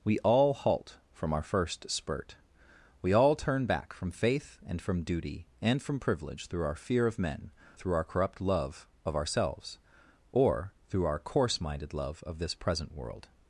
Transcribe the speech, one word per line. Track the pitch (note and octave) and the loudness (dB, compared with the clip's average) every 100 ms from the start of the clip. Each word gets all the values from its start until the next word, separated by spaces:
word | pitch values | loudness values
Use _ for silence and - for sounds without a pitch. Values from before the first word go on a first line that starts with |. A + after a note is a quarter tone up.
We | G#2+ G#2+ | 0 2
all | G2+ B2 C#3+ | 4 6 6
halt | C#3 - F2+ - - _ | 4 2 2 -2 -20 _
from | - D#2+ | -4 0
our | D#2 | 0
first | - G2+ E2 - - | 0 0 0 -4 -6
spurt. | - - C#2+ - - _ _ - - - _ | -6 -4 -6 -6 -20 _ _ -20 -20 -20 _
We | F2+ | 2
all | G#2 C#3 | 6 6
turn | D#3 - C3+ | 4 0 0
back | A#2 E2 - | 0 0 -2
from | - F#2 | -6 -6
faith | - A#2 C#3 - - | 0 2 2 -4 -18
and | - F2 | -8 -6
from | - F2+ | -2 -2
duty | D#2+ E2+ D2+ C#2+ - _ | 0 -2 -2 -8 -14 _
and | A2 C3+ | 0 0
from | - C#3 | -2 -2
privilege | - E2+ D2 - - | -2 -2 -4 -10 -6
through | F2 | -2
our | D#2 | -2
fear | D#2 - A#2+ | -4 0 2
of | A#2 G#2 | 2 0
men, | E2+ C2+ - - - | -2 -2 -10 -18 -20
through | - F#2 | -8 0
our | E2+ | 0
corrupt | D#2+ F#2 F#2+ - | 0 0 0 0
love | F#2+ F#2 C#2 - - _ | 0 0 0 -8 -20 _
of | E2 | -4
ourselves, | D2+ D2+ - E2+ - - - _ - - _ _ | -2 0 0 0 -2 -14 -18 _ -20 -20 _ _
or | A#2+ C3 A#1+ F#2+ _ _ | 4 4 4 -4 _ _
through | G2 | 0
our | E2+ D2+ | 0 -2
coarse | - D3 B2 - | -2 0 0 0
minded | D#2 C#2+ D2 | -4 -6 -6
love | D2+ C#2 D#2+ | -6 -6 -8
of | - E2 | -10 -6
this | E2 | -6
present | - - E2 - | -4 -2 -2 -4
world. | D2+ A#1 - - _ | -10 -10 -12 -16 _